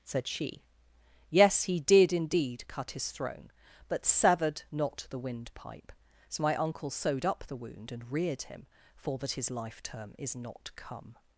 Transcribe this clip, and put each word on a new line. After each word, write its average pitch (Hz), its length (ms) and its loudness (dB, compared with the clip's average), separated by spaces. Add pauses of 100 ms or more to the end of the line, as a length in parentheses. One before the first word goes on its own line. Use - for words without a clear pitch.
Said - 240 -4
she," - 360 -6 (640)
Yes, 196 360 8
he 180 140 0
did 185 320 10
indeed 156 560 0
cut - 220 -8
his - 220 -8
throne, - 400 -8 (360)
but - 160 -2
severed 170 680 4
not 147 400 -2
the 131 80 -6
windpipe; 120 720 -10 (360)
so - 140 -6
my 151 140 2
uncle 156 340 -4
sewed 135 340 -2
up 180 220 -2
the 139 100 -10
wound 117 360 -12
and 120 200 -10
reared 151 300 -2
him, - 240 -12 (300)
for 135 240 -6
that 135 140 -4
his 127 180 -6
life 113 320 -8
term 107 340 -10
is 131 200 -8
not - 400 -10
come." - 420 -12 (180)